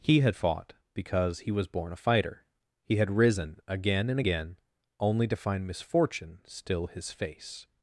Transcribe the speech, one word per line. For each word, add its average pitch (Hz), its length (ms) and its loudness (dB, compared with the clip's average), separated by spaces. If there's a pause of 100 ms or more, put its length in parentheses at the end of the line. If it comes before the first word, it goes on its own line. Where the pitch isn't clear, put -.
He 156 180 6
had 123 140 2
fought, 82 420 0 (200)
because 90 460 0
he 107 100 -4
was 101 160 0
born 85 240 -6
a 87 60 -10
fighter. 107 500 0 (400)
He 110 120 0
had 104 140 2
risen 98 560 2
again 98 440 0
and 135 100 -2
again, 87 400 -2 (420)
only 110 280 2
to 110 80 -2
find 95 320 -4
misfortune 90 800 -4
still 87 420 -6
his - 240 -12
face. - 560 -12 (140)